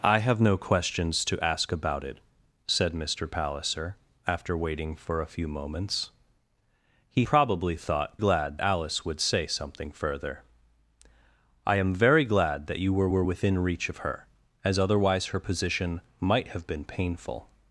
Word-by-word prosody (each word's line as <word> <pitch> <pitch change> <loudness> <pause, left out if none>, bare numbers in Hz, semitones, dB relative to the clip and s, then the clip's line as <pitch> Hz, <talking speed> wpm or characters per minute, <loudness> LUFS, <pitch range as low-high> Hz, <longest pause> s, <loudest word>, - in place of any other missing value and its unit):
"I 105 +1 +7
have 115 +1 +2
no 105 -4 +6
questions 90 -3 +1
to - - 0
ask - - +1
about 70 0 -2
it," 70 - -10 0.5
said 85 -1 +3
Mister 75 -2 -3
Palliser, 80 +6 -3 0.3
after 90 - -1
waiting 80 -1 -4
for 80 +1 -3
a 80 - -7
few 85 0 -5
moments. 75 +7 -3 1.0
He 125 - +2
probably 100 - +3
thought - - -3
glad 70 0 +1
Alice 90 -6 0
would - - -5
say - - +3
something - - -5
further. 70 - -5 1.2
"I 100 - +4
am 95 -1 +2
very 145 - +7
glad 95 - +1
that - - -4
you 95 +1 +1
were 95 -1 +3
were 95 -1 +3
within 95 +1 +1
reach 90 -1 -1
of - - -9
her, - - -5 0.4
as 95 0 +2
otherwise 95 -1 +3
her 95 - -3
position 90 -1 -2 0.2
might - - +2
have 85 0 -9
been 75 -2 -5
painful. 90 0 -6
90 Hz, 155 wpm, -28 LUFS, 80-95 Hz, 1.2 s, I